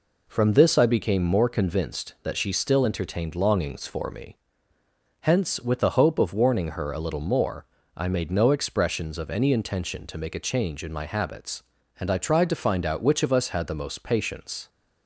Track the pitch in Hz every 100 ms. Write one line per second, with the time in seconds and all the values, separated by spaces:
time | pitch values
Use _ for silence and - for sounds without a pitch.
0 | _ _ _ - 107 107 165 - 120 117
1 | 113 95 87 98 117 - 95 95 67 -
2 | - _ 80 - 101 95 - 135 123 -
3 | 90 87 82 85 101 101 73 65 - -
4 | - 53 - - _ _ _ _ _ _
5 | _ _ - 180 185 - 120 123 95 -
6 | 156 156 98 104 123 117 82 80 73 73
7 | 80 76 80 127 98 - _ _ _ -
8 | 90 90 80 95 120 143 - - 85 -
9 | 80 78 73 92 139 120 104 95 87 -
10 | - 82 80 85 - - 87 71 82 78
11 | 76 107 92 - - - _ _ _ _
12 | 95 95 - 160 175 170 117 92 82 80
13 | 120 151 135 127 - 87 80 78 71 -
14 | - 113 - - - - - _ _ _